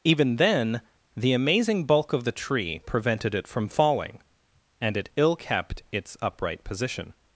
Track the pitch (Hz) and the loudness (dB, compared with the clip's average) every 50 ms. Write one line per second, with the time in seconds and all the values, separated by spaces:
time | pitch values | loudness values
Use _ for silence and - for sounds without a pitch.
0 | _ 160 160 147 143 127 117 117 165 208 208 139 113 113 113 117 - _ _ _ | _ 4 4 4 4 2 4 2 2 2 4 2 0 0 -2 -4 -8 _ _ _
1 | _ _ _ - 110 131 127 123 131 147 175 226 240 226 214 190 156 127 151 151 | _ _ _ 0 2 2 2 2 2 2 2 2 2 2 0 0 2 2 2 2
2 | 151 - - 131 117 120 - - - - 139 120 95 82 80 - - - - 120 | 2 0 -2 -2 -2 -4 -6 -6 -6 -2 -2 -2 -2 -4 -6 -8 -8 -4 -4 0
3 | 107 120 113 107 - 110 98 95 - - - 123 107 104 - - 151 151 143 107 | 0 0 0 0 -2 -2 -2 -2 -6 -4 -4 -4 -4 0 2 2 2 4 2 0
4 | 80 - - - _ _ _ _ _ _ _ _ _ _ _ _ 120 110 101 104 | -4 -8 -12 -18 _ _ _ _ _ _ _ _ _ _ _ _ -4 -2 -2 -2
5 | 95 - _ 143 147 160 170 - - - 117 92 87 _ - - - _ - 101 | -6 -4 _ 2 2 2 2 0 -2 -2 -2 -2 -2 _ -10 -10 -10 _ -6 -6
6 | - - - - 113 101 - - 95 85 80 - _ - 101 95 123 127 - - | -6 -6 -10 -4 -4 -4 -4 -2 -4 -4 -4 -6 _ -10 -6 -4 -4 -6 -6 -8
7 | 87 - - _ _ _ _ | -10 -12 -16 _ _ _ _